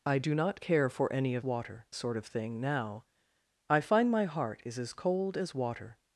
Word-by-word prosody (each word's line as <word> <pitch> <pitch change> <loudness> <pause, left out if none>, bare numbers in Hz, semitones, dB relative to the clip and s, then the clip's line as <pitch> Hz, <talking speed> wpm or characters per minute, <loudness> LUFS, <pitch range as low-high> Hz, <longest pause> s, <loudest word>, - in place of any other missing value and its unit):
I 140 -1 +4
do 150 +3 +1
not 160 +6 0
care 155 -7 +4
for 135 +1 0
any 130 -1 +1
of 125 - -3
water 115 -3 -4
sort 120 -2 -3
of 110 - -6
thing 115 0 -5
now. 120 -5 -2 0.6
I 150 0 +7
find 225 +8 +5
my 215 -2 +4
heart 145 - -4
is 120 +1 -8
as 125 -1 -5
cold 190 +1 0
as 175 -6 -3
water. 120 -3 -4
135 Hz, 205 wpm, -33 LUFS, 120-160 Hz, 0.6 s, I